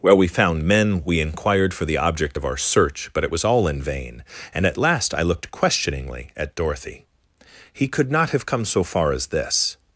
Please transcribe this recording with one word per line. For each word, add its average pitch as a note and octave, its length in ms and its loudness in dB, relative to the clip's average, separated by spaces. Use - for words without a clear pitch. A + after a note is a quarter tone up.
Where F#2+ 140 8
we F#2+ 120 4
found E2+ 360 0
men, G2+ 420 2
we E2+ 160 0
inquired F#2+ 540 0
for E2+ 100 -4
the D2+ 140 -2
object D#2 400 -2
of C#2+ 80 -6
our C#2 120 -4
search, - 560 0
but D#2+ 120 0
it D#2+ 80 -4
was E2 160 -2
all A2+ 200 4
in C#2+ 140 -2
vain, B1+ 420 -8
and F2+ 140 0
at E2 100 0
last D#3 380 0
I D#2 80 -2
looked E2+ 280 0
questioningly C2 840 -2
at D2+ 180 -8
Dorothy. - 520 -6
"He C3+ 160 0
could C3+ 220 0
not D#3 200 2
have C3 140 0
come A#2 220 -2
so F#2 180 2
far D#2+ 280 2
as C2 160 -4
this." - 500 -2